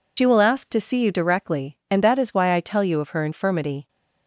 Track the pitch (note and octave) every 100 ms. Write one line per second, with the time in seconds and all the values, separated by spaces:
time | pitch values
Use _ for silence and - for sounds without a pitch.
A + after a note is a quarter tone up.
0 | _ - B3+ A3+ G#3 C4+ - A3+ - B3
1 | A3+ F3+ E3+ F#3 - D3+ C#3 - _ G3
2 | G#3 C4 B3 G3 F#3 F3 - G#3+ G3 D#3
3 | D3 E3 D3+ - G3 F3+ D3 C#3 - _
4 | _ _